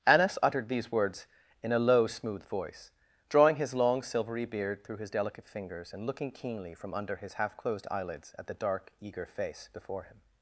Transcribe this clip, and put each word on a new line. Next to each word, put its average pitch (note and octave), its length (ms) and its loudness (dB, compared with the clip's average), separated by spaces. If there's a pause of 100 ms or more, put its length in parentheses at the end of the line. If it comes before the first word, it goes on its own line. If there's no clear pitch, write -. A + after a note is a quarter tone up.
Annas D#3+ 340 6
uttered C3 260 2
these A#2+ 240 -2
words G2+ 360 0 (340)
in A2+ 100 -2
a A#2 80 4
low, A#2 280 6
smooth G#2 360 -8
voice, - 460 -8 (400)
drawing D3 280 8
his C3 180 -4
long B2+ 260 4
silvery A#2 440 -4
beard G2+ 400 -4
through A2 120 -10
his G#2 140 -10
delicate G#2 360 -4
fingers F2 460 -10
and G2 140 -10
looking C3+ 260 -6
keenly G#2 420 -8
from E2+ 220 -12
under G2+ 220 -6
his G2 180 -14
half G#2+ 240 -4
closed G#2+ 320 -4
eyelids F2 480 -6
at F#2 80 -12
the G2 80 -8
dark, F#2+ 380 -4 (100)
eager F#2+ 240 -10
face - 480 -8
before F#2+ 300 -10
him. - 180 -20 (200)